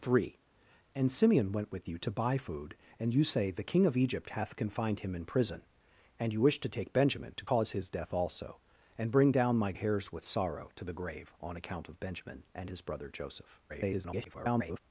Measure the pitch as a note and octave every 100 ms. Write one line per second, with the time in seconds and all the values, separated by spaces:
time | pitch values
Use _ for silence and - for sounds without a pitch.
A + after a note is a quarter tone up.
0 | C3 B2 F2 - _ _ _ _ _ C3+
1 | C3 - A3+ F#3 G2 G#2 G#2 F#2+ - E2+
2 | - G#2+ A#2 C3+ - D2+ D2+ - - -
3 | A#2 B2 D3+ B2 G2 F#2 F#2+ - F#3+ B2+
4 | B2+ F#2+ - - A2 - G#2+ - A2 G2+
5 | G2 F2 E2 C3 A#2 E2+ - _ _ _
6 | _ _ A2+ G#2+ C3+ - A2 A#2+ F#2+ -
7 | C#3 - - - - B2 A2 G2+ F2+ F2+
8 | D#2 F2+ F2 - - - _ _ _ -
9 | A2+ C3+ C#3 B2+ B2 A#2 G2+ F2+ G#2+ G#2
10 | - E2 - A2 F#2 D2 - - F2 E2+
11 | F2+ - D#2 _ E2+ F2 - F2 - F2
12 | F#2+ F2 - C2 - - F2+ F#2 - D2
13 | C#2+ - C#2+ - - - _ - G2 F#2+
14 | - - - - A#2+ A#2+ A2 A2+ _